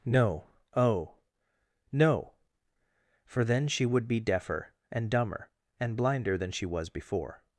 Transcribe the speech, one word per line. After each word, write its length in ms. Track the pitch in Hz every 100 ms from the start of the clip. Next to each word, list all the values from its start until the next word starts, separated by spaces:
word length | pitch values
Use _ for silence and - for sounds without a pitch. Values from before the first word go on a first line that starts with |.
No, 400 | 123 127 113 76 - _ _
oh, 420 | - 123 98 78 _ _ _ _ _ _ _ _
no; 420 | 135 160 113 - _ _ _ _ _ _ _ _ _ _
for 180 | 127
then 240 | 113 123 147
she 180 | - 123
would 220 | 123 117
be 120 | 113
deafer 520 | 110 92 - 78 - _ _
and 200 | 117 113
dumber 400 | 120 113 - - _ _ _
and 160 | 120 113
blinder 420 | 127 135 101 92
than 140 | 92
she 140 | - 92
was 240 | 85 80
before. 520 | 85 - 95 67 - _